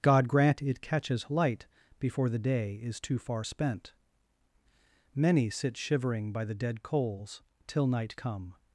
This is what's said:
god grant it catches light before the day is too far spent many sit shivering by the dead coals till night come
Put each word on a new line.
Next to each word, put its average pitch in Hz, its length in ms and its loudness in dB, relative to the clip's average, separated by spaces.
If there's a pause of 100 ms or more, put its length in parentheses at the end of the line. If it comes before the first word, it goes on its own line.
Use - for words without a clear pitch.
god 135 260 6
grant 143 360 4
it 135 180 -2
catches 147 480 -2
light 147 380 0 (320)
before 131 280 0
the 117 120 0
day 110 420 -2
is 117 180 -6
too 127 200 -2
far 113 260 -6
spent 123 480 -4 (1200)
many 143 360 4
sit - 280 -4
shivering 117 560 0
by 113 100 -4
the 107 120 -4
dead 113 260 -4
coals 107 600 -4 (240)
till 143 220 0
night 117 300 0
come 95 380 -6 (180)